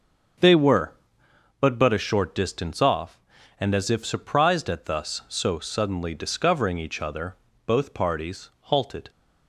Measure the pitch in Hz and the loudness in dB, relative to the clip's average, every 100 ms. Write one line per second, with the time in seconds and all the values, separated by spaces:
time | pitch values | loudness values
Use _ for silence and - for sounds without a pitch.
0 | _ _ _ _ 180 170 143 107 73 _ | _ _ _ _ 6 8 6 4 2 _
1 | _ _ _ _ _ _ 139 117 127 104 | _ _ _ _ _ _ 0 4 2 2
2 | - 104 92 - 92 - 85 - 139 85 | 0 0 0 -2 -4 -4 -8 0 2 2
3 | 82 _ _ _ - _ 101 98 98 113 | -6 _ _ _ -20 _ 0 0 0 -2
4 | - 110 - 143 160 180 - 85 - 78 | -2 -8 -2 2 2 0 -4 -8 -4 -6
5 | - - - - 104 80 - - 104 92 | -6 -12 -10 -4 -2 -4 -6 -4 -2 -4
6 | 85 78 92 - 170 170 101 87 80 - | -6 -8 -8 -2 0 0 -2 -2 -6 -8
7 | 78 78 87 - _ _ - 117 - - | -8 -6 -10 -12 _ _ -2 -2 -2 -4
8 | 90 80 82 92 - _ - 139 123 - | -2 -2 -6 -10 -16 _ -2 -2 -2 -12
9 | - _ _ _ | -16 _ _ _